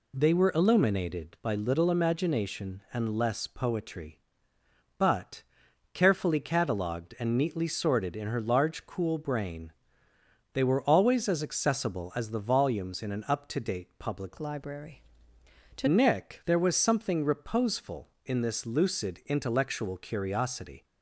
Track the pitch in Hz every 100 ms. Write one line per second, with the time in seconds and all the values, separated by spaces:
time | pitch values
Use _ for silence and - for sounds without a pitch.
0 | _ 135 151 175 185 160 196 233 120 98
1 | 87 85 80 - 113 107 110 139 175 175
2 | 165 165 175 135 98 - 98 92 _ 123
3 | 113 110 117 107 - - 127 110 - 95
4 | 78 - _ _ _ _ _ _ _ _
5 | 190 101 - - _ _ _ _ _ -
6 | 185 190 180 156 - 170 160 104 87 85
7 | 85 - 117 117 160 165 165 - 165 123
8 | 92 101 104 120 110 123 156 - - -
9 | 165 160 143 120 95 82 82 _ _ _
10 | _ _ _ _ _ 135 131 131 - 160
11 | 220 254 - 160 151 - 151 131 117 92
12 | 87 123 110 110 104 127 139 107 92 92
13 | 107 101 107 143 - 143 110 92 90 _
14 | - 101 98 - 151 147 143 143 151 139
15 | - - - _ - - - - 269 180
16 | 262 98 - - - 170 180 160 - 226
17 | - 170 147 143 - 233 247 - - 90
18 | - _ - 127 117 - 117 123 180 -
19 | 98 87 - 147 127 120 131 - 104 92
20 | - 107 98 101 123 - 73 65 _ _